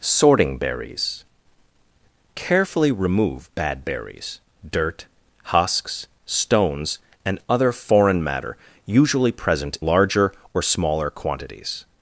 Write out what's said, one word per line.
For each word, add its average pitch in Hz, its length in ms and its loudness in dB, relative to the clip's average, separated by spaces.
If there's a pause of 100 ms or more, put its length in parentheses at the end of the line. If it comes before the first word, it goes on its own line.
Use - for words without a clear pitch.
Sorting 107 540 4
Berries. 62 680 -8 (1080)
Carefully 175 580 0
remove 92 600 0
bad 71 320 -6
berries, 55 540 -10 (280)
dirt, 80 380 -4 (380)
husks, - 640 -2 (180)
stones, 78 720 0 (260)
and 95 140 -4 (100)
other 123 240 2
foreign 101 520 4
matter 67 340 -6 (300)
usually 127 440 4
present 73 520 -2
larger 95 480 4 (220)
or 90 80 0
smaller 78 480 -2
quantities. - 760 -10 (160)